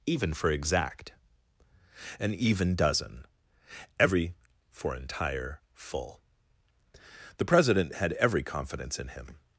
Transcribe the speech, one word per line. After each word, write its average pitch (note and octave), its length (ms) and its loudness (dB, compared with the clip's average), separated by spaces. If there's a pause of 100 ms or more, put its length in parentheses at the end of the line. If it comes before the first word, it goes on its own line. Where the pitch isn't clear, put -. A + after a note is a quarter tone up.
Even A#2 280 0
for E2 160 0
Exact. D2 640 -2 (1040)
"An G#2 140 0
even F#2 400 2
dozen." C2 540 0 (720)
Every F2+ 340 4 (380)
for - 240 -6
Entire, C2+ 680 -6 (140)
Full. - 440 -10 (1160)
"The - 80 2
president G2+ 520 4
had E2+ 180 0
every G#2+ 280 2
confidence C2 560 -8
in B1+ 100 -8
him." C2 320 -14 (180)